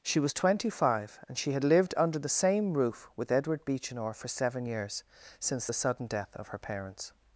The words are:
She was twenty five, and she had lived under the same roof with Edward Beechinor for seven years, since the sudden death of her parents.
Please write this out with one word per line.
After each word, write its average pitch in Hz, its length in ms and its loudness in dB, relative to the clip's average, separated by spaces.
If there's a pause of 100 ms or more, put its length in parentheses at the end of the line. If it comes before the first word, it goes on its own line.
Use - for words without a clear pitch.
She - 160 0
was 147 140 2
twenty 208 360 2
five, 113 580 0
and 127 100 -10
she - 140 -2
had 135 120 0
lived 170 320 6
under 156 240 2
the 143 100 -6
same 196 440 2
roof 123 420 0
with 117 160 -2
Edward 143 340 2
Beechinor 120 500 -4
for - 120 -12
seven 123 380 -2
years, 110 400 -6 (360)
since - 280 -4
the 117 80 -4
sudden 123 340 -2
death 104 300 -6
of 107 120 -12
her 101 100 -10
parents. 98 540 -10 (220)